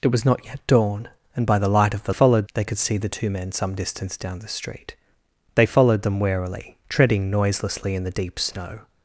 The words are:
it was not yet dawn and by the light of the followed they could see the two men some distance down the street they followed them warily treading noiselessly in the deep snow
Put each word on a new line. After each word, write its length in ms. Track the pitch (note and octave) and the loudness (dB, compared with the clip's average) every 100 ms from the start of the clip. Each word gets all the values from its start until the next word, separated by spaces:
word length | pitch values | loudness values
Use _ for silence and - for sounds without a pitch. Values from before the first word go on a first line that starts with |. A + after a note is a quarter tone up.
it 100 | C3+ | 2
was 140 | A#2+ | 2
not 180 | B2 - | 2 0
yet 200 | - - | -4 -12
dawn 440 | - B2 G#2+ G#2 A#2 _ _ | 2 4 4 -4 -10 _ _
and 100 | - | -4
by 140 | A2+ G#2 | 0 2
the 100 | G2 | 4
light 240 | G#2 G#2 | 4 2
of 100 | G2+ | 0
the 100 | - | -6
followed 360 | F#2+ C3+ A#2 G2+ | 2 4 4 0
they 100 | - | -6
could 140 | G#2 G2+ | -4 -4
see 180 | - G#2 | -2 -2
the 140 | G2+ | -4
two 200 | - G#2+ | -4 -4
men 220 | F#2+ F#2 | -4 -6
some 240 | - F#2+ F#2+ | -4 -4 -4
distance 400 | F#2 - F#2+ - | -8 -6 -8 -8
down 240 | F#2 F2+ | -10 -10
the 80 | G#2+ | -10
street 480 | - - - - - _ _ _ _ _ - | -10 -10 -12 -18 -20 _ _ _ _ _ 2
they 100 | A#2 | 4
followed 360 | - B2+ G#2+ | 6 6 4
them 180 | G#2 G2 | 0 0
warily 580 | G2+ F#2+ F2+ F#2 - _ _ | 0 0 -4 -8 -14 _ _
treading 420 | - C3 G#2 G2 | 2 2 2 0
noiselessly 640 | G#2 G2+ G2 G2+ - G2 | 0 0 0 -4 -6 -4
in 100 | F#2+ | -4
the 80 | F#2 | -4
deep 280 | F2+ F2+ - | -4 -6 -6
snow 460 | - F#2+ F2+ - - _ | -8 -8 -12 -14 -18 _